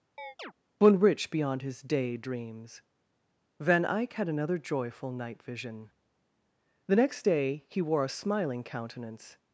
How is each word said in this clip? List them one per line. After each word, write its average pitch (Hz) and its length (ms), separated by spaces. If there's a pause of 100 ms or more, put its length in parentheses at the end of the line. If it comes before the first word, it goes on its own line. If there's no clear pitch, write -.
(800)
When 208 200
rich 185 320
beyond 139 320
his 135 180
day 127 360
dreams, 117 680 (760)
Van 170 280
Eyck 226 260
had 190 160
another 156 300
joyful 131 520
night 123 300
vision. 113 480 (960)
The 196 100
next 254 280
day, 147 480
he 196 120
wore 156 220
a 131 60
smiling 160 560
countenance. 117 720 (160)